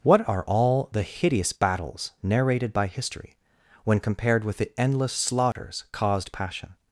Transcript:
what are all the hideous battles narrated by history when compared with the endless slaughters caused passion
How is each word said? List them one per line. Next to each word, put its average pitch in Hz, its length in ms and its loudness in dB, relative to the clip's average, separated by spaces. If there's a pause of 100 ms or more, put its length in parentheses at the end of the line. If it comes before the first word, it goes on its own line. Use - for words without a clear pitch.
what 208 240 6
are 95 180 0
all 127 480 2
the 104 100 0
hideous 139 500 0
battles 90 640 -4 (100)
narrated 123 500 0
by 101 140 0
history - 480 -10 (480)
when 107 160 4
compared 113 460 0
with 107 120 -4
the - 220 -4
endless 131 320 0
slaughters - 800 -2
caused 101 400 0
passion 92 480 -8 (140)